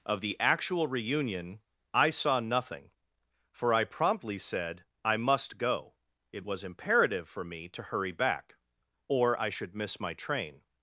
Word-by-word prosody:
Of 105 Hz, -2 st, -1 dB
the 105 Hz, -2 st, -3 dB
actual 175 Hz, -4 st, +3 dB
reunion 115 Hz, -, -2 dB, 0.3 s
I 155 Hz, -, +7 dB
saw 135 Hz, -4 st, +2 dB
nothing, 120 Hz, -, -2 dB, 0.6 s
for 120 Hz, -1 st, +1 dB
I 115 Hz, -1 st, +5 dB
promptly 110 Hz, -, 0 dB
said 85 Hz, 0 st, -3 dB, 0.2 s
I 110 Hz, 0 st, +4 dB
must 135 Hz, +4 st, +1 dB
go. -, -, -1 dB, 0.4 s
It 95 Hz, -, -10 dB
was 100 Hz, -2 st, -5 dB
imperative 90 Hz, -2 st, +3 dB
for -, -, -8 dB
me 85 Hz, -1 st, -10 dB
to -, -, -10 dB
hurry 95 Hz, -1 st, -2 dB
back, 85 Hz, -, -1 dB, 0.5 s
or 120 Hz, -3 st, +3 dB
I 110 Hz, -, +1 dB
should 95 Hz, -1 st, -6 dB
miss 105 Hz, -2 st, -4 dB
my -, -, -4 dB
train. 70 Hz, -2 st, -4 dB
105 Hz, 155 wpm, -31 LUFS, 90-125 Hz, 0.6 s, I